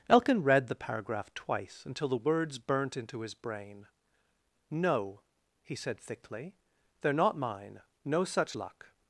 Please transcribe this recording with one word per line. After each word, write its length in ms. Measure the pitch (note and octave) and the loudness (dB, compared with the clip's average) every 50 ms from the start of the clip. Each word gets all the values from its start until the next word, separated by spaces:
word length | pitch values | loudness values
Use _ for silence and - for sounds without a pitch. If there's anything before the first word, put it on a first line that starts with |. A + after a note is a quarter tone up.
| _ - | _ 8
Elkin 340 | A#3 B3 B3 - C4 G#3 D3 | 6 6 8 6 2 2 6
read 240 | C3+ C3+ C#3 B2+ | 6 6 6 4
the 80 | A2+ C3 | 2 -8
paragraph 580 | _ - - A#2 A2 G2 - A2+ G#2 G2+ - _ | _ -6 -8 -8 -6 -6 -6 -6 -6 -6 -10 _
twice, 500 | - - - B2+ G2+ G2 - - - - | -14 -6 -4 -4 -4 -4 -10 -18 -16 -12
until 220 | - C3 - D#3 | -12 -6 -4 -2
the 100 | C3+ C3 | -2 -2
words 400 | A#2+ A2 D3+ D#3+ E3 E3 D#3 C3+ | 0 2 2 2 2 0 -4 -6
burnt 400 | B2 - - C#3 C3+ C#3 C3 - | -10 -2 0 0 0 0 -2 -6
into 240 | C#3+ A2+ - - A2+ | -8 -8 -8 -8 -8
his 140 | A2+ G#2+ - | -8 -10 -10
brain. 520 | _ - A#2+ A2 G#2 G2+ G2+ G2+ G2+ G#2 - _ _ _ _ _ _ _ _ _ _ _ _ _ _ _ _ | _ -8 -8 -8 -8 -8 -12 -18 -20 -20 -20 _ _ _ _ _ _ _ _ _ _ _ _ _ _ _ _
"No," 500 | D3+ D#3+ F3 F3+ D3+ A2+ G2+ G2 G2 - _ _ _ _ _ _ _ _ | -4 0 2 2 2 2 0 -4 -8 -14 _ _ _ _ _ _ _ _
he 120 | _ - C3 | _ -10 -10
said 260 | - - C3+ A2 - | -6 -6 -6 -6 -6
thickly. 560 | - - A2+ - - - A2+ G#2+ C#3 F#3+ - _ _ _ _ _ _ _ _ _ | -8 -10 -10 -10 -10 -12 -12 -12 -12 -14 -16 _ _ _ _ _ _ _ _ _
"They're 120 | - D3+ | 0 0
not 240 | C#3+ D3+ F3+ G#3+ - | 4 4 4 4 2
mine. 440 | D#3 C3+ A#2+ G2+ G2 G2+ G2+ G2+ G2+ - _ _ _ _ | 0 -4 -4 -4 -6 -10 -16 -16 -18 -20 _ _ _ _
No 200 | C#3 D3 E3+ F#3+ | 0 0 0 0
such 320 | - - F#3 D#3+ - - | 0 0 0 -2 0 -4
luck!" 380 | A2+ F#2+ F2 - _ - - _ _ _ | -8 -8 -8 -12 _ -20 -20 _ _ _